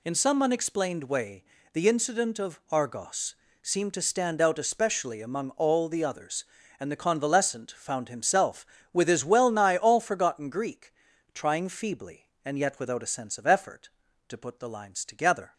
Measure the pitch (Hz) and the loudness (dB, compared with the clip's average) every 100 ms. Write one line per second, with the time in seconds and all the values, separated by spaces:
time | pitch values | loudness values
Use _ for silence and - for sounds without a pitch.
0 | 170 170 262 277 269 247 - 202 185 175 | -4 0 2 2 2 0 -2 -2 -2 -4
1 | 131 139 104 98 _ _ _ 160 196 233 | -2 -2 -2 -10 _ _ _ 2 4 4
2 | 233 226 233 220 196 147 _ 156 139 107 | 0 -2 -2 -2 -6 -8 _ 0 0 -4
3 | 90 - - - _ _ - 190 202 190 | -10 -8 -10 -12 _ _ -6 -4 -4 -4
4 | 170 - 175 156 160 156 139 - 220 - | -4 -2 -2 2 2 2 -6 -2 0 0
5 | 131 110 113 139 135 - 156 165 165 165 | -6 -8 -6 -6 -6 -2 2 2 0 -2
6 | 151 - - - - _ _ - 139 147 | -2 -4 -10 -12 -12 _ _ -10 -8 -4
7 | 175 160 151 175 190 117 117 - - 131 | -2 0 4 4 4 -4 -16 -16 -6 -6
8 | 120 123 - 190 151 - - - _ 180 | -6 -6 0 2 2 -2 -20 -20 _ 2
9 | 165 170 147 226 254 214 196 180 220 233 | 4 2 4 6 6 4 4 4 4 4
10 | - 190 175 - 143 170 226 - - _ | 0 0 0 0 -6 -4 -6 -8 -20 _
11 | _ _ _ - 151 156 185 - 220 180 | _ _ _ -4 -2 0 -4 -6 -6 -6
12 | 92 - _ _ 139 139 139 - 123 123 | -10 -18 _ _ -8 -2 -2 -2 -6 -4
13 | 107 - 107 - 117 190 - - - _ | -4 -8 -8 -2 4 4 4 -18 -20 _
14 | _ _ _ 120 123 - 123 107 101 92 | _ _ _ -10 -10 -10 -12 -10 -10 -10
15 | - 104 160 175 - | -10 0 2 2 -4